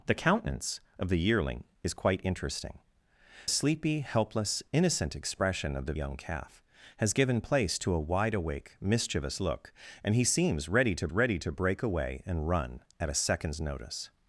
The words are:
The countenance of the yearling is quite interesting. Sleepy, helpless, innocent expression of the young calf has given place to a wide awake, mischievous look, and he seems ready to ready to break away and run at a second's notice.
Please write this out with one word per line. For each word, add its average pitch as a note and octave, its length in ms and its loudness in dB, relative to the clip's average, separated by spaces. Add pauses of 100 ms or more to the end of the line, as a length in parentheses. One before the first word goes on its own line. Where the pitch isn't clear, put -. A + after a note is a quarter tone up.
The - 80 4
countenance - 640 0 (160)
of F2+ 120 -2
the F2+ 100 4
yearling D#2+ 440 2 (200)
is - 100 0
quite F#2+ 300 2
interesting. - 560 -4 (680)
Sleepy, D#3 520 0
helpless, A2 640 0 (120)
innocent D3+ 420 2
expression E2 600 -2
of C2+ 100 -4
the D2+ 80 -2
young C#2 240 -4
calf - 460 -8 (360)
has G#2+ 160 2
given B2+ 260 4
place B2 380 0
to F#2+ 140 0
a E2+ 60 2
wide F#2 360 0
awake, D#2+ 460 -6
mischievous F#2 600 0
look, D#2 320 -2 (300)
and G#2 120 2
he B2 100 4
seems G2 440 2
ready A2 260 2
to F2+ 160 -2
ready G#2+ 260 2
to F2+ 120 -4
break F#2 320 0
away C#2+ 440 -2
and E2 220 0
run C2 320 0 (180)
at D#2 120 -2
a D2+ 40 -4
second's E2 460 -2
notice. C#2 500 -8 (180)